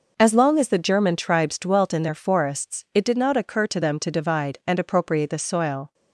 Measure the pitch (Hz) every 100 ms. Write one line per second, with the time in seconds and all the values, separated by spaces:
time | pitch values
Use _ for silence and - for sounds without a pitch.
0 | _ - 220 220 277 311 254 180 170 196
1 | 196 170 - 170 156 - 175 196 190 160
2 | 160 156 - 190 143 147 - - _ 214
3 | 208 240 262 277 - 220 214 180 160 151
4 | 175 160 156 160 143 - - 180 180 185
5 | - 156 147 156 - 175 160 135 143 _
6 | _